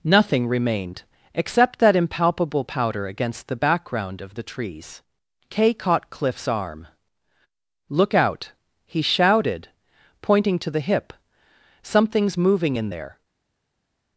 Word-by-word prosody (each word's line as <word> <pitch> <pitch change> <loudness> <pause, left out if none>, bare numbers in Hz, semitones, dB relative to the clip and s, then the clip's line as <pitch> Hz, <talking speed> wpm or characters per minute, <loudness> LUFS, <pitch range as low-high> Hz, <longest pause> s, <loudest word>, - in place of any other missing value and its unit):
Nothing 155 - +4
remained, 115 -7 -2 0.3
except 245 +9 +2
that 215 -4 +7
impalpable 170 -4 0
powder 115 -7 -3
against 115 +4 -6
the 130 - -4
background 120 - -2
of 95 +1 -14
the 115 - -8
trees. 95 -13 -10 0.5
Kay 220 +2 +3
caught 175 -6 -1
Cliff's 135 -1 -5
arm. 90 -9 -4 1.0
"Look - - +2
out!" - - +1 0.3
he 160 - -3
shouted, 195 +7 +3 0.5
pointing 205 -3 +2
to 165 - -6
the 155 - -1
hip. 195 +7 -2 0.7
"Something's 210 -3 +2
moving 175 -5 +2
in 110 -3 -3
there!" 85 -5 -11
150 Hz, 120 wpm, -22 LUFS, 115-195 Hz, 1.0 s, that